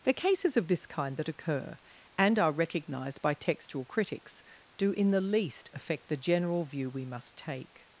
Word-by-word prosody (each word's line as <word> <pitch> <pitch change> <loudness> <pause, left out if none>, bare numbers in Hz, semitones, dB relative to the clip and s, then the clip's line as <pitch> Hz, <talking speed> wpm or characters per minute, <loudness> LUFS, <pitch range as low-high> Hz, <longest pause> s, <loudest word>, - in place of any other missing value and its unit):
The 260 - +5
cases 370 -3 +3
of 225 - +4
this 180 -3 +2
kind 140 -4 -4
that 155 +1 -2
occur 150 -4 -3 0.4
and 200 +3 +7
are 160 -4 +6
recognised 150 -4 -2
by 150 - +3
textual 145 -3 -3
critics 210 - -3 0.3
do 200 0 +3
in 200 0 +4
the 195 -1 +4
least 195 - 0
affect 150 +2 -5
the 150 - -1
general 175 +4 +2
view 135 -3 -4
we 130 0 -6
must 125 -1 -10
take. - - -9
165 Hz, 180 wpm, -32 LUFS, 140-195 Hz, 0.4 s, and